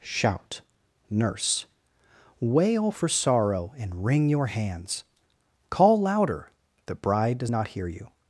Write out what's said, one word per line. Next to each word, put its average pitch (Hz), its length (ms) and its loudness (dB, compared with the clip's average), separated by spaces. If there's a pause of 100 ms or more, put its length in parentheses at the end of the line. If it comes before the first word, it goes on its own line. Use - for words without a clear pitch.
Shout, - 580 -2 (500)
nurse, - 560 -2 (760)
wail 208 520 2
for 165 160 -2
sorrow, 104 680 0
and 92 280 -6
wring 147 240 2
your 143 180 0
hands. 95 560 -6 (680)
Call 208 300 6
louder, 190 500 0 (360)
the - 80 -6
bride 107 440 0
does 120 120 -4
not 113 200 -2
hear 92 200 -8
you. 85 200 -12 (220)